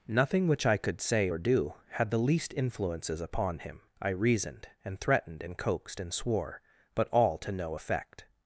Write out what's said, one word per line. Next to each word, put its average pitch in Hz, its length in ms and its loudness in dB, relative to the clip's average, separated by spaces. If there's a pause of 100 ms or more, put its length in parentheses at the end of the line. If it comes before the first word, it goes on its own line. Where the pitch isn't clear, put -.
Nothing 170 400 4
which 151 180 2
I 110 120 6
could 90 220 -2
say 104 300 2
or 85 120 0
do 92 360 2 (160)
had 107 200 0
the 113 80 2
least 143 340 0
influences 85 680 -2
upon 85 380 -2
him. 76 220 -12 (200)
I 98 100 -2
reasoned, 95 580 0 (160)
and 95 160 -8
threatened, 85 420 0
and 90 160 -10
coaxed, - 400 -4
and 85 140 -6
swore, 101 480 -4 (340)
but 110 160 0
all 104 280 4
to - 120 -8
no 85 240 -4
effect. - 520 -6 (220)